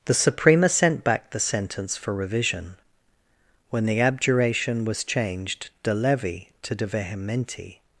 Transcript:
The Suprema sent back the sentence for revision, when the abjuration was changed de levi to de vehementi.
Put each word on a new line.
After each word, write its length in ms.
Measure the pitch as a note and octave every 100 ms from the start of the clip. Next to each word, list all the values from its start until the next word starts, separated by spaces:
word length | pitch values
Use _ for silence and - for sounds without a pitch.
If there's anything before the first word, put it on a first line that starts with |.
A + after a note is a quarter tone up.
The 100 | -
Suprema 520 | B2+ - - D#3+ D#3+ F3+
sent 360 | - E3+ C#3+
back 260 | A#2+ A2 _
the 100 | G#2+
sentence 560 | - G#2+ G2+ - F#2+
for 200 | - -
revision, 600 | G2+ F#2+ A2+ A2+ F2+ F2 F#2 _ _ _ _ _ _ _ _ _
when 160 | A#2
the 160 | A2 A2
abjuration 840 | B2+ C3 - B2+ A#2+ A2+ - A#2
was 200 | A2 G#2+
changed 680 | - C3 G#2+ F#2 F#2+ - - _
de 100 | A2+
levi 560 | G#2 B2+ C#3 F#2+ E2+ - _
to 100 | -
de 140 | G#2 G#2+
vehementi. 920 | G#2+ F#2 G2 G2 A#2+ A#2+ - F#2 - _ _